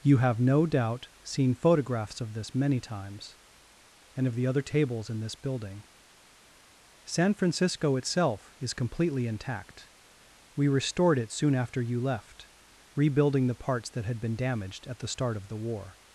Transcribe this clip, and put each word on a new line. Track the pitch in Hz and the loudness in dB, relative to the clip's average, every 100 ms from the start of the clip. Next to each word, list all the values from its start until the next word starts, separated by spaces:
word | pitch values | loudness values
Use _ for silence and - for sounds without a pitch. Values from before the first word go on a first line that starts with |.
"You | 139 135 | 6 6
have | 127 113 | 4 4
no | 127 143 | 4 4
doubt | 165 147 113 120 - - | 4 2 0 -4 -10 -18
seen | - - 131 | -8 0 2
photographs | 123 165 165 120 117 107 - | 4 4 4 2 -4 -6 -8
of | 113 | -8
this | 110 107 | -8 -4
many | 127 143 127 | 0 0 0
times, | - 104 98 101 - - - - - - - - - - | -4 -10 -10 -14 -16 -20 -20 -20 -20 -20 -20 -20 -12 -4
and | |
of | 131 | -2
the | 117 127 | 0 0
other | 135 | 0
tables | - 151 143 113 107 | 0 0 0 -2 -6
in | 110 | -6
this | 110 | -6
building. | - 139 131 104 101 - - - - - - - - - - - - | -8 -6 -6 -8 -12 -18 -20 -20 -20 -20 -20 -20 -20 -20 -20 -20 -20
"San | - - 185 | -6 2 2
Francisco | 202 180 - 185 - 151 131 | 2 0 2 -2 0 0 0
itself | - 180 165 101 - - | 0 0 0 -2 -10 -10
is | 127 | -8
completely | - 120 - 170 135 120 | -4 -4 0 -2 0 -2
intact. | 107 - 107 - - - - - - - - - | -4 -6 -8 -10 -20 -20 -20 -20 -20 -20 -20 -12
We | - 143 | -2 2
restored | 135 - - 180 135 | 2 0 4 4 4
it | 110 | 0
soon | - 151 | 0 2
after | 131 120 135 | 2 0 -2
you | 117 120 | -2 -2
left, | 131 120 - - - - - - - | -2 -4 -8 -20 -20 -20 -20 -20 -8
rebuilding | - 151 135 147 135 | 2 4 4 4 4
the | 127 | 2
parts | 117 - 123 - | 0 -2 -2 -4
that | 127 | -8
had | 101 117 | -6 -4
been | 113 | -4
damaged | 113 127 120 95 - - | -2 -2 -4 -6 -12 -12
at | 123 | -10
the | 120 | -8
start | - 127 107 | -4 -2 -4
of | 98 | -6
the | 110 | -6
war. | 113 107 95 - - | -4 -6 -8 -18 -20